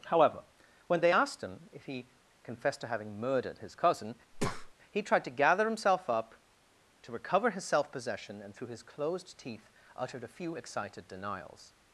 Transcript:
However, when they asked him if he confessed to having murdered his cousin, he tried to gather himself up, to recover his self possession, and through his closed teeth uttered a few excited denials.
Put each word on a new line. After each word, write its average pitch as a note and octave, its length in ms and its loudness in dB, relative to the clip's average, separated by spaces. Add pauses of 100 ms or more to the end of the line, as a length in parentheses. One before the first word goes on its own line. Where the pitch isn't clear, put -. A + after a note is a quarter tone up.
However, C#3 380 6 (420)
when F3 140 2
they E3+ 100 6
asked B3 340 2
him G2+ 300 -12
if C3+ 100 -16
he B2+ 260 -10 (320)
confessed C3 380 -2
to B2 80 -8
having G#2+ 320 -6
murdered A#2+ 380 -2
his - 180 -14
cousin, A#2+ 400 0 (720)
he G3+ 140 -2
tried G3+ 220 2
to D3 60 -8
gather D#3+ 360 4
himself G#3 420 2
up, A2+ 280 -2 (680)
to A#2 100 -14
recover G3+ 380 2
his F#3 140 -8
self D3 260 2
possession, A2 500 -8
and G2+ 140 -14
through A#2+ 140 -10
his A#2 160 -12
closed E3+ 520 -6
teeth A2 320 -14 (280)
uttered B2+ 260 -6
a A2+ 60 -12
few E3+ 260 -8
excited G#2 540 -8
denials. F#2+ 680 -10 (180)